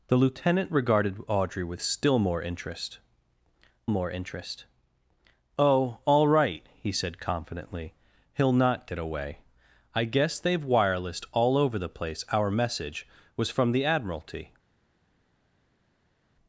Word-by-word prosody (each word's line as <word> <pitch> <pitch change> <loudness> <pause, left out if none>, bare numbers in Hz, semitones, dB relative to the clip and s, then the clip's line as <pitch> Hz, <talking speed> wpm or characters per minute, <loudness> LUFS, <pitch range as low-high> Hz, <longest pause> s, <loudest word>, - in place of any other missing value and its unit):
The 125 - +4
lieutenant 175 +9 +2
regarded 110 -9 +2
Audrey 95 -3 -1
with 90 0 -8
still 140 -3 +2
more 90 -5 0
interest 85 0 -7 0.9
more 90 -5 0
interest. 90 0 -8 0.9
"Oh, 130 -4 +3
all 145 +1 +6
right," 150 - +3
he - - -5
said - - -2
confidently. 80 -3 -7 0.4
"He'll 135 -2 +3
not 125 -1 +3
get 90 - -7
away. 75 -3 -6 0.6
I 115 0 +2
guess 145 +6 +1
they've 175 0 0
wirelessed 95 -9 +1
all 120 +3 +3
over 135 -7 +2
the 90 -3 -5
place 80 -2 -7
our 105 -2 +2
message 120 -8 -2 0.3
was 115 - 0
from 125 -3 +2
the 130 +3 +1
Admiralty!" 100 - -3
115 Hz, 125 wpm, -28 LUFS, 90-135 Hz, 0.9 s, all